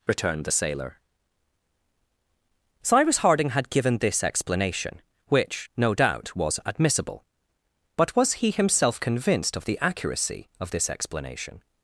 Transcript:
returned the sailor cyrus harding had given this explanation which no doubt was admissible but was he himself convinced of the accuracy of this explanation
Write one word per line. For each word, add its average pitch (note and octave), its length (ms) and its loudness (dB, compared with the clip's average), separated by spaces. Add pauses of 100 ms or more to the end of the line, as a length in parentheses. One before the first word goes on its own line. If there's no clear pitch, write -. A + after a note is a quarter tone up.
returned D#2+ 380 0
the D#2+ 60 -4
sailor C#2+ 460 -2 (1900)
cyrus D4 360 4
harding D#3 320 4
had B2+ 200 -2
given B2 280 2
this G#2 260 0
explanation - 760 -2 (260)
which - 480 0
no A#2 180 2
doubt G2 420 0
was D#2 300 -2
admissible - 580 -2 (720)
but - 200 2
was B3+ 180 4
he A3 160 -2
himself G3 500 0
convinced A#2+ 560 0
of F2+ 100 -6
the A2 140 -2
accuracy - 680 -4 (120)
of F#2 100 -6
this F2 200 -2
explanation C2+ 720 -8 (220)